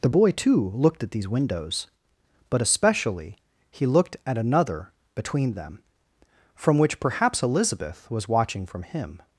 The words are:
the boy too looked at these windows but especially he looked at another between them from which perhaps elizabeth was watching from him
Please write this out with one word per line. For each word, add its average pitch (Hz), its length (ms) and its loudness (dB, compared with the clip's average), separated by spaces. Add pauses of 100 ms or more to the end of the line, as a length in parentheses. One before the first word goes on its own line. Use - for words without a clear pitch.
the 135 80 2
boy 175 240 6
too 156 420 2
looked 143 300 2
at - 80 -10
these 101 160 -4
windows 98 600 -4 (600)
but 123 140 0
especially 107 760 0 (320)
he - 160 -2
looked 156 300 2 (100)
at 127 120 -2
another 113 540 0 (220)
between 131 400 -4
them 87 280 -12 (760)
from 147 220 2
which 151 220 2
perhaps 226 420 0
elizabeth 127 680 -2
was 110 180 -4
watching 113 380 0
from 92 160 -12
him 90 400 -10 (160)